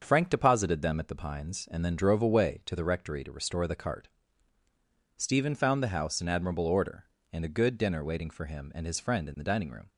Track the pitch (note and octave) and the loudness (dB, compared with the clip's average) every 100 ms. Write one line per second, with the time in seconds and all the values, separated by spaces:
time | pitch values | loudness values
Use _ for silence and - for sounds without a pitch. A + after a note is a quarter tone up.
0 | - D3 F3+ C#3+ C3+ A#2+ F#2+ E2 E2 D#2+ | 4 4 4 4 6 6 4 2 2 -2
1 | D#2+ - D2+ D2 D2+ F#2+ - E2 E2+ E2 | -4 -8 -8 -8 -8 -10 -8 -2 -2 2
2 | F#2+ G#2 A#2 A2 E2+ - - E2+ E2 F2+ | 4 4 4 4 4 -2 -8 -4 -2 -2
3 | - D2 C2+ C#2+ - F2 E2+ - E2 C2+ | -4 -8 -8 -8 -4 -2 0 -2 -4 -8
4 | - _ _ _ _ _ _ _ _ _ | -12 _ _ _ _ _ _ _ _ _
5 | _ _ - C3+ C#3+ C#3+ C3+ C#3 B2 F2 | _ _ 0 2 2 0 2 2 0 0
6 | D#2 - E2+ F2 F2+ E2+ E2 F#2+ F2 - | -2 -2 0 0 0 0 2 4 2 -4
7 | _ _ _ E2 E2 D#2 A#2+ A#2+ G#2 D#2+ | _ _ _ -6 -4 2 2 2 0 0
8 | D2 E2 D#2+ - D2+ D2+ C#2 D#2+ E2 E2+ | -2 -4 -6 -8 -8 -8 -8 -8 -6 -4
9 | - A#2 D2+ D2 D#2+ G#2+ D#2+ A1 G1+ | -2 -2 -4 -6 -2 -2 -2 -10 -16